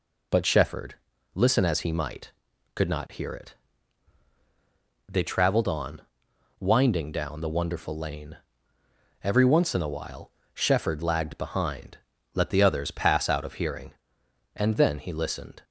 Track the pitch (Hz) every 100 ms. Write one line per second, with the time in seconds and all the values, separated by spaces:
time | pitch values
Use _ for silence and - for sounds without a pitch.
0 | _ _ _ 92 - 104 90 - - -
1 | _ _ _ 90 127 - 90 80 82 82
2 | 67 - - _ _ _ _ - 85 76
3 | 71 - 71 65 - - _ _ _ _
4 | _ _ _ _ _ _ _ _ _ _
5 | - 95 87 - 92 104 104 78 69 78
6 | _ _ _ _ _ _ 95 117 135 87
7 | 76 78 76 76 80 82 85 82 - 78
8 | 78 76 73 - _ _ _ _ _ _
9 | _ _ 98 110 127 156 175 90 76 73
10 | 73 65 - _ _ - - 131 - 78
11 | 82 82 78 - 78 98 82 67 - -
12 | _ _ _ 92 87 95 98 73 71 -
13 | 85 76 - 71 71 - 82 67 69 -
14 | _ _ _ _ _ - 107 110 135 73
15 | - 80 80 - 71 - _